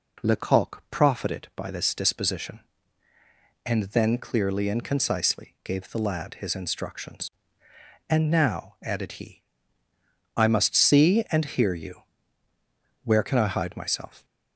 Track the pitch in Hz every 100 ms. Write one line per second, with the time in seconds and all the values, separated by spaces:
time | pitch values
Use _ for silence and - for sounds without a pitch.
0 | _ - 107 113 - 127 98 - _ -
1 | 147 120 101 - - - 101 92 - -
2 | 98 - 98 90 - 110 _ _ _ _
3 | _ _ _ _ _ _ - 113 98 117
4 | 110 123 - 117 98 98 101 107 - 143
5 | - 90 - - - _ - 95 - 117
6 | 107 87 82 - 92 95 - - - -
7 | - 92 - _ _ _ _ - - -
8 | _ 160 156 165 143 87 - _ - 98
9 | 95 - 98 - _ _ _ _ _ _
10 | _ _ _ - 110 113 - - - 143
11 | 160 214 - 156 151 - 104 87 85 -
12 | _ _ _ _ _ _ _ _ _ _
13 | 117 110 - 131 104 101 90 - - -
14 | - - _ _ _